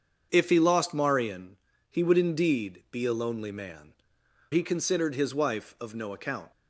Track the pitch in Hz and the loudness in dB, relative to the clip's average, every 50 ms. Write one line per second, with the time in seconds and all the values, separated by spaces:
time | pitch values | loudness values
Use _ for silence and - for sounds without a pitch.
0 | _ _ _ _ _ _ - 180 165 - 180 170 160 175 175 175 160 - - 147 | _ _ _ _ _ _ 4 4 4 6 4 6 6 6 4 2 0 0 -2 0
1 | 143 143 139 131 120 107 95 92 92 92 101 _ _ _ _ _ _ _ _ 175 | 2 2 2 2 0 -2 -6 -10 -14 -16 -20 _ _ _ _ _ _ _ _ -2
2 | 175 170 175 175 175 175 160 147 175 165 143 120 107 95 90 - _ _ - 120 | 2 4 4 4 4 2 0 0 2 2 2 0 -2 -6 -10 -16 _ _ -8 -4
3 | 123 123 117 113 117 120 117 110 107 104 101 101 98 92 82 76 76 78 _ _ | -2 -2 -2 -2 -2 -4 -4 -6 -8 -8 -8 -10 -12 -12 -14 -16 -20 -20 _ _
4 | _ _ _ _ _ _ _ _ _ _ 147 175 170 - 175 165 139 - 185 170 | _ _ _ _ _ _ _ _ _ _ -2 -2 0 0 -4 -2 0 -2 0 0
5 | 165 156 131 131 143 123 127 143 151 135 110 104 - - - _ 120 110 107 113 | 0 -2 0 -2 -2 -2 0 -2 0 0 -2 -4 -8 -12 -14 _ -14 -12 -10 -10
6 | 113 101 98 - - 143 131 104 82 - _ _ _ | -8 -8 -10 -10 -8 -8 -8 -8 -10 -14 _ _ _